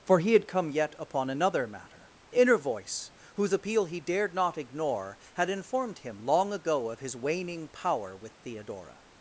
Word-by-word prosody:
For 185 Hz, -1 st, +7 dB
he 215 Hz, +7 st, +3 dB
had 210 Hz, -1 st, +7 dB
come 180 Hz, -4 st, -1 dB
yet 155 Hz, +1 st, 0 dB
upon 140 Hz, -4 st, -3 dB
another 175 Hz, +9 st, +1 dB
matter; -, -, -17 dB, 0.2 s
inner -, -, +7 dB
voice, -, -, -4 dB, 0.2 s
whose 205 Hz, -1 st, 0 dB
appeal 205 Hz, +2 st, +2 dB
he 175 Hz, 0 st, -7 dB
dared 190 Hz, +2 st, 0 dB
not 180 Hz, -3 st, +1 dB
ignore, 135 Hz, -8 st, -4 dB, 0.2 s
had 175 Hz, 0 st, +1 dB
informed 200 Hz, +3 st, -3 dB
him 115 Hz, -4 st, -12 dB
long 195 Hz, +8 st, +3 dB
ago 155 Hz, -, -1 dB
of 115 Hz, -, -10 dB
his 130 Hz, -2 st, -6 dB
waning 160 Hz, +4 st, -4 dB
power 140 Hz, -, -3 dB
with 110 Hz, +3 st, -16 dB
Theodora. 110 Hz, -4 st, -12 dB
170 Hz, 175 wpm, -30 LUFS, 135-190 Hz, 0.2 s, For